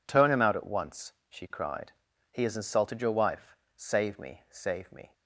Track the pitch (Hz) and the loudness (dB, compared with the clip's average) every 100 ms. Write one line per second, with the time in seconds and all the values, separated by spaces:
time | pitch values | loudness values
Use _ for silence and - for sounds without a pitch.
0 | - 139 143 135 110 101 90 101 76 - | 4 6 6 6 4 2 -2 -4 -4 -10
1 | - _ _ - 90 - 76 69 - _ | -18 _ _ -16 -14 -6 -6 -6 -12 _
2 | _ _ _ - 117 113 104 110 104 113 | _ _ _ -4 -2 -2 0 0 0 0
3 | 120 110 104 78 - _ _ _ - 107 | 0 2 2 0 -12 _ _ _ -2 0
4 | 104 98 67 - _ - 101 90 92 - | 0 -6 -14 -16 _ -8 -6 -6 -8 -20
5 | - _ | -20 _